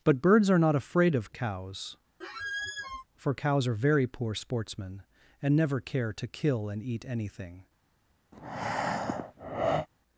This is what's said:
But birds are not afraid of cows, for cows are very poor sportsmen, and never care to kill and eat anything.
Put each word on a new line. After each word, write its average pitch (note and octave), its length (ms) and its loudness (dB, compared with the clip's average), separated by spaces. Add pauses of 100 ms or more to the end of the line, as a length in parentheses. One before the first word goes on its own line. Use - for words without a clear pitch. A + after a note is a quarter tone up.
But C#3 180 4
birds G3 280 8
are F#3 100 8
not D#3 160 6
afraid F3 380 4
of A#2 180 -2
cows, F#2+ 640 -8 (1200)
for C#3 180 -2
cows C#3+ 320 0
are B2 80 0
very C3+ 320 2
poor A2+ 300 -6
sportsmen, G2 680 -6 (400)
and C#3+ 140 4
never C#3+ 240 2
care A#2 320 -4
to - 160 -8
kill A#2 400 0
and G#2 160 -6
eat A#2 240 -4
anything. G2 560 -8 (2500)